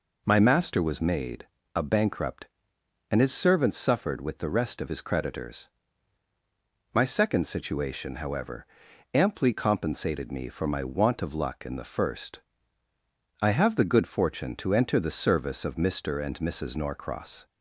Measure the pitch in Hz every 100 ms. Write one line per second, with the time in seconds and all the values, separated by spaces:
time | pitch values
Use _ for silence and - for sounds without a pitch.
0 | _ _ - 104 110 151 175 104 80 73
1 | 85 82 62 58 - _ _ 85 73 107
2 | 107 - 67 - - _ _ _ _ _
3 | _ 107 131 - 180 180 123 - - 123
4 | 80 64 69 - 80 85 120 - 69 76
5 | - 85 67 67 60 - - _ _ _
6 | _ _ _ _ _ _ _ _ _ 110
7 | 127 - 214 101 80 85 - 71 69 65
8 | 69 65 73 69 64 58 - _ - -
9 | _ 135 202 - 127 110 107 104 85 71
10 | 85 76 60 67 62 - 78 71 65 69
11 | 110 - 78 78 69 - 64 65 62 -
12 | 85 57 - - _ _ _ _ _ _
13 | _ _ _ _ 104 110 220 220 95 117
14 | 113 - 85 - 65 58 95 104 127 135
15 | 80 - - 85 65 67 80 73 90 -
16 | 80 73 71 71 82 - 67 69 73 71
17 | - 62 - - - _